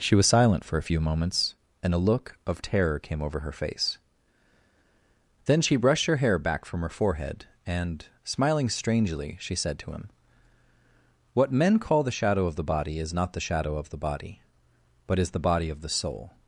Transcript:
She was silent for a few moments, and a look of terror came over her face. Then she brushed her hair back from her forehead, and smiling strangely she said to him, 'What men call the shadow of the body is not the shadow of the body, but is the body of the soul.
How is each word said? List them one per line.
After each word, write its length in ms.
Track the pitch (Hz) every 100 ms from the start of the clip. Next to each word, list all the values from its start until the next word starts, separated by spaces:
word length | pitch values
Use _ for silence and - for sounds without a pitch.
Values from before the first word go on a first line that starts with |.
She 140 | -
was 100 | 101
silent 380 | 98 117 123 87
for 160 | - 78
a 100 | -
few 140 | 82
moments, 540 | 78 80 85 - - - _ _
and 100 | 92
a 120 | 87
look 340 | 95 123 - - -
of 140 | 87
terror 400 | - 101 87 73
came 200 | - 78
over 200 | 76 76
her 100 | 76
face. 480 | - 76 - - - _ _ _ _ _ _ _ _ _ _ _ _ _ _
Then 160 | - 156
she 140 | -
brushed 300 | 135 123 151
her 120 | - 151
hair 220 | 131 87
back 260 | 76 76
from 160 | - 87
her 60 | 82
forehead, 580 | - 107 78 69 - - _ -
and 380 | 87 87 78 - _
smiling 460 | - - 139 156 123
strangely 680 | - - 113 101 73 71 87
she 160 | - 90
said 200 | 80 73
to 120 | -
him, 180 | 76 - _ _ _ _ _ _ _ _ _ _ _ _
'What 180 | 120 135
men 300 | 131 180 220
call 240 | - 151
the 100 | 131
shadow 320 | - 107 98 90
of 80 |
the 80 | 80
body 380 | 76 78 78 80
is 120 | 80
not 200 | 87 90
the 80 | 82
shadow 340 | - 80 78
of 140 | 76 73
the 80 | 73
body, 440 | 76 71 - - _ _ _ _ _ _
but 140 | - 92
is 120 | 90
the 140 | 87
body 240 | 85 85 80
of 120 | 73
the 80 | 78
soul. 420 | - 82 55 85 _